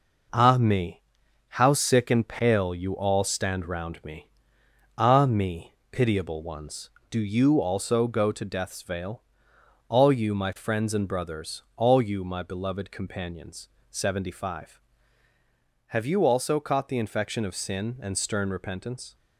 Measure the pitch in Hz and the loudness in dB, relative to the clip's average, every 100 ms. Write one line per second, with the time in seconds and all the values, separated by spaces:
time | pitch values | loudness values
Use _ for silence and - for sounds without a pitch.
0 | _ _ _ 120 123 127 113 98 87 - | _ _ _ 6 6 6 4 2 0 -10
1 | _ _ _ _ _ - 131 147 - 127 | _ _ _ _ _ 4 4 4 4 4
2 | - 120 110 - 120 107 92 90 95 - | 4 2 2 0 4 4 2 -2 -4 -2
3 | 101 98 98 - 98 95 87 85 82 82 | 2 2 0 -2 -2 -2 -4 -6 -6 -10
4 | - 78 - _ _ _ _ _ _ - | -12 -14 -18 _ _ _ _ _ _ 0
5 | 113 135 139 107 92 85 - _ _ - | 6 6 6 2 0 -4 -14 _ _ 0
6 | 120 98 82 80 80 76 73 - - _ | 2 2 -2 -8 -8 -10 -12 -14 -16 _
7 | _ 117 104 110 139 151 90 98 - 117 | _ -4 -2 2 4 4 2 -2 0 0
8 | 120 117 104 104 101 92 92 - - 87 | 0 0 0 -2 -6 -6 -6 -10 -8 -8
9 | 90 117 _ _ _ _ _ _ _ 117 | -6 -10 _ _ _ _ _ _ _ 6
10 | 143 131 107 101 95 - - 107 107 107 | 6 4 0 0 -4 -4 -4 -2 0 -2
11 | 95 95 82 78 80 - _ - 117 131 | -2 -4 -6 -10 -12 -16 _ 0 4 4
12 | 107 101 90 90 87 92 95 95 92 - | 2 -4 -4 -8 -8 -6 -6 -6 -10 -10
13 | 95 98 87 85 80 - - _ _ - | -10 -8 -8 -10 -16 -18 -20 _ _ -4
14 | 101 95 92 - 95 80 - _ _ _ | -2 -2 -6 -6 -8 -8 -14 _ _ _
15 | _ _ _ _ _ _ _ _ _ 117 | _ _ _ _ _ _ _ _ _ -6
16 | 117 196 151 123 - 151 - 139 - 127 | -2 2 2 2 0 -4 0 -2 -2 -4
17 | 107 107 104 - 101 - - 95 110 127 | -2 -4 -4 -4 -6 -6 -6 -6 -6 -6
18 | 98 95 - 104 98 92 - 92 120 127 | -6 -6 -4 -2 -2 -4 -8 -10 -10 -12
19 | - _ _ | -14 _ _